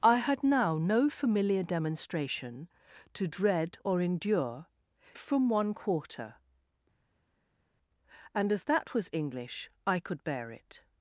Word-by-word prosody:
I 235 +1 +9
had 275 +3 0
now 255 - +4
no 220 - +4
familiar 205 -9 +2
demonstration 155 -5 -3 0.4
to 190 - -2
dread 175 -1 +1
or 185 -2 +1
endure, 175 - 0 0.5
from 270 - +2
one 210 -1 +2
quarter; 150 - -4 2.0
and 205 0 +1
as 210 - +1
that 300 -3 +1
was 215 -6 +1
English 130 -6 -5 0.2
I 185 -2 +2
could 150 - -8
bear 125 -6 -4
it. 115 - -15
185 Hz, 120 wpm, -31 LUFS, 155-215 Hz, 2.0 s, I